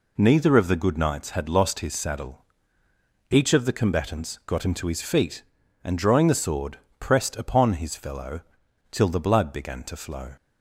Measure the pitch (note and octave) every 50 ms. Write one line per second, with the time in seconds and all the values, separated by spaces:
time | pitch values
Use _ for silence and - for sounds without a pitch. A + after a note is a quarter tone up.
0 | _ _ _ - G#2 A2+ C#3+ D#3+ C#3 D#3+ C#3 A#2+ F#2+ E2+ F#2+ D#2+ F2 F#2 D#2 D#2+
1 | D#2+ D2+ D2 D2 - - - F2+ D#2 D#2 E2 F#2+ G2 - - - - D#2 - -
2 | - D#2+ D2 C#2+ C#2+ C2+ C2 _ _ _ _ _ _ _ _ _ _ _ _ _
3 | _ _ _ _ _ _ - C#3 C#3 - - C#3+ B2 C3 A#2+ - A#2 G2+ E2+ E2
4 | D#2 - D2+ D#2 D#2+ - - _ _ - F2+ E2 - F#2+ F2 - - F2 E2 -
5 | - - - D#3+ G#2 - - - _ _ _ _ _ _ _ _ _ F2+ F#2 E2+
6 | F2+ G#2 A#2 C#3+ D#3+ E3 C#3 - - - D#2 C#2 C#2 C#2 C2+ - _ _ _ _
7 | - - C3+ C3 - - - - A#2 - - C3 B2+ A2+ F#2+ D2+ D#2+ D#2 - -
8 | - C#2+ C#2 C2+ C2+ C2+ D2+ E2+ - _ _ _ _ _ _ _ _ _ - -
9 | G#2+ F2+ E2 F2 D#2 G2 A2 A2 F#2+ D2 C#2+ D2 C#2 C#2+ C2 B1+ B1+ - - -
10 | - - C#2+ C2+ C2 C2 B1+ _ _ _ _ _